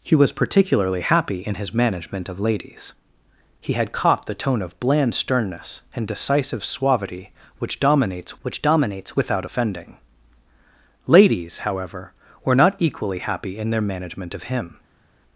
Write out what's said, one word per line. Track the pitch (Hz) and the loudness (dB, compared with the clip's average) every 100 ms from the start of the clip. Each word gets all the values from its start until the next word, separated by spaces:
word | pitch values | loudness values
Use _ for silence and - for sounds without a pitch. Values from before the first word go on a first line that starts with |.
He | - | 2
was | 151 139 | 4 4
particularly | - 120 196 190 113 95 92 | 2 2 2 4 2 2 0
happy | - 165 - 90 | 2 2 2 -6
in | 107 | -4
his | 98 98 | -6 -2
management | 110 120 90 - 98 90 | 0 0 0 -6 -8 -6
of | 92 | -2
ladies. | 110 107 - - - - _ _ _ _ _ _ | 0 -2 -4 -14 -16 -16 _ _ _ _ _ _
He | - | -4
had | 117 113 | -2 -2
caught | - 175 135 | 0 2 2
the | - | -2
tone | 104 139 123 | -4 -2 -2
of | 90 _ | -4 _
bland | 123 147 131 | 0 2 2
sternness | - - 127 104 85 - - _ | 0 0 0 0 -6 -12 -16 _
and | - 107 | -6 -4
decisive | 104 - 143 131 110 | -4 0 0 0 -4
suavity | - - 135 120 101 90 92 - - _ | -6 -2 2 2 0 -8 -14 -20 -20 _
which | 113 - | -6 0
dominates | 139 147 107 90 - - | 2 4 2 -4 -10 -10
which | 127 - | -8 -2
dominates | 147 160 117 98 - - | 0 2 0 -4 -4 -2
without | - 98 | 0 -2
offending. | 92 - 113 90 85 - _ _ _ _ _ _ _ _ _ _ - | -2 -2 -2 -4 -12 -20 _ _ _ _ _ _ _ _ _ _ 6
Ladies, | 165 202 101 82 - | 8 8 4 -4 -6
however, | 107 95 92 92 95 _ _ - | -4 -4 -6 -10 -14 _ _ -8
were | - | 2
not | 127 170 - | 6 4 4
equally | 165 - 104 92 | -2 0 -4 -4
happy | - 95 95 101 | -4 -4 -4 -4
in | 110 | -2
their | 113 | 0
management | 104 92 90 - 87 | 0 -2 -6 -8 -10
of | 87 | -10
him. | - 127 127 - _ _ _ _ _ | -4 -4 -6 -14 _ _ _ _ _